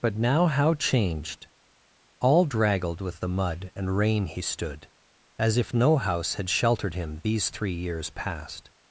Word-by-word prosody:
But 115 -3 0
now 135 +10 +4
how 150 +1 +3
changed. 90 - -1 0.7
All 150 +8 +6
draggled 100 - 0
with 90 -3 -6
the 90 - -4
mud 90 0 -3
and 95 -1 -3
rain 105 0 +2
he 80 - -7
stood, - - -4 0.5
as 110 0 +2
if 120 0 0
no 145 +7 +5
house 90 -8 -1
had 95 -2 -5
sheltered 105 -4 +2
him 80 -3 -7
these 110 -2 +1
three 100 -4 -4
years 85 -2 -5
past. - - -8
100 Hz, 160 wpm, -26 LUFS, 90-120 Hz, 0.7 s, All